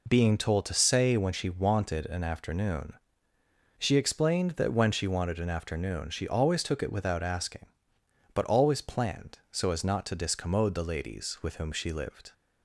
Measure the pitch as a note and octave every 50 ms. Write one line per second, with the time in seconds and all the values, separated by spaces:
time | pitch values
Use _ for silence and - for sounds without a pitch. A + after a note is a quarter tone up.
0 | _ - A#2+ B2 A#2 A2 G#2+ G#2 - A2+ G#2 G2+ F#2+ - F#2+ - - - C3 B2+
1 | B2+ B2+ B2 A2 F#2+ F#2 F2+ - - F#2 F2 F2+ F#2+ G2+ G#2+ G#2+ G2+ - D#2+ D#2+
2 | D2 - D#2+ F2+ E2+ E2 E2 - - - D#2+ F2+ G#2 G#2 E2+ C#2+ - - - -
3 | _ _ _ _ _ _ _ _ _ _ _ _ _ _ _ _ - - C#3 C#3+
4 | C3+ - - - D#3 D#3+ E3+ F3+ F3+ F3+ D#3 - - - A#2+ A2+ A2+ A2 G#2 -
5 | G2+ F#2+ F#2 F2+ F2+ F2 E2 E2 E2+ F2 E2 E2 - - E2 D#2+ F2+ F#2+ F#2 D2+
6 | - - - - F#2+ - - A2+ C3+ D#3 F3 E3 - - D3 - - - G#2+ G#2
7 | - F#2+ F2 E2 F2 F2+ F2+ F2 - - - - - _ _ _ _ _ _ _
8 | _ _ _ _ _ _ _ - - - G2 B2 C#3+ D3+ C#3+ - - - - B2+
9 | A#2+ G2 - - - - - _ _ _ - - - F#2+ E2+ E2 - F#2+ G2 F#2+
10 | - - G2 E2+ E2+ D#2+ - - - E2+ F2+ G#2+ A2 G#2 F2+ F2 E2+ E2 E2 D2
11 | - A1+ G#1+ G#1 - - - - - E2 - - D#2+ D#2 D2+ - - E2+ D#2+ D#2
12 | C2 - _ - - - _ _ _ _ _ _